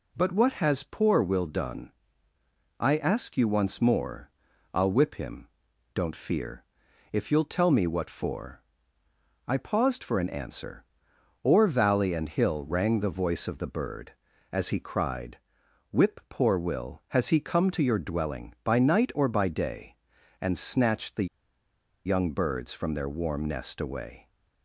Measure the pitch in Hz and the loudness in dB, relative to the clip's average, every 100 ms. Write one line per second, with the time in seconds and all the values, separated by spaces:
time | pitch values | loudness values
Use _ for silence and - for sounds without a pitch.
0 | _ - 185 190 247 - 156 139 - - | _ -2 0 4 2 2 0 0 -4 0
1 | 214 180 90 92 85 82 65 55 62 _ | 4 4 4 0 0 -2 -4 -6 -14 _
2 | _ _ _ _ _ _ _ _ 127 151 | _ _ _ _ _ _ _ _ 0 2
3 | 151 233 - - 113 104 98 - 120 98 | 0 -2 -2 0 2 2 0 2 2 2
4 | 64 55 - _ _ _ _ - 95 104 | -2 -10 -16 _ _ _ _ 0 2 2
5 | 147 - 67 62 64 _ _ _ _ - | 0 -2 -8 -10 -18 _ _ _ _ -2
6 | 85 78 - 80 58 58 _ _ _ _ | -2 -4 -4 -4 -4 -12 _ _ _ _
7 | _ 107 - 147 151 - 180 131 87 82 | _ -6 2 0 0 0 4 4 2 0
8 | 80 - 80 57 62 67 _ _ _ _ | -4 -4 -4 -4 -10 -16 _ _ _ _
9 | _ _ _ _ - 127 - 214 262 247 | _ _ _ _ -4 -4 0 2 2 0
10 | - 110 90 73 58 - 53 - _ _ | -2 0 0 -4 -8 -10 -12 -14 _ _
11 | _ _ _ _ 123 180 214 123 104 101 | _ _ _ _ 4 4 4 4 4 4
12 | 95 85 78 - 110 76 71 87 107 113 | 2 0 -4 0 0 0 -2 0 2 2
13 | 101 87 90 87 - 78 80 82 65 55 | -2 0 -2 -2 -4 -6 -6 -4 -6 -8
14 | 60 _ _ _ _ 95 90 98 - 104 | -14 _ _ _ _ -6 -2 -4 -2 -2
15 | 78 64 58 - _ _ _ _ _ 107 | -2 -4 -10 -16 _ _ _ _ _ 2
16 | 202 - _ - 120 95 85 67 62 71 | 2 2 _ 0 2 2 0 -4 -6 -12
17 | _ 131 - 160 - 170 190 175 131 107 | _ -2 2 0 2 0 2 2 0 0
18 | 78 85 78 64 58 - - 120 131 185 | -2 -2 -2 -4 -10 -8 0 4 4 4
19 | 247 - 139 107 95 80 73 55 - _ | 0 0 0 2 0 0 -4 -4 -14 _
20 | _ _ _ _ 92 87 - - 120 110 | _ _ _ _ -4 -2 -2 0 2 0
21 | - - 92 _ _ _ _ _ _ _ | -6 -4 -4 _ _ _ _ _ _ _
22 | 92 92 90 71 82 64 64 - 82 73 | -2 0 0 0 -2 -2 -8 -6 -4 -2
23 | 69 76 82 73 76 67 - - 71 65 | -4 -4 -4 -2 -2 -4 -8 -8 -6 -6
24 | 57 - _ _ _ _ | -10 -16 _ _ _ _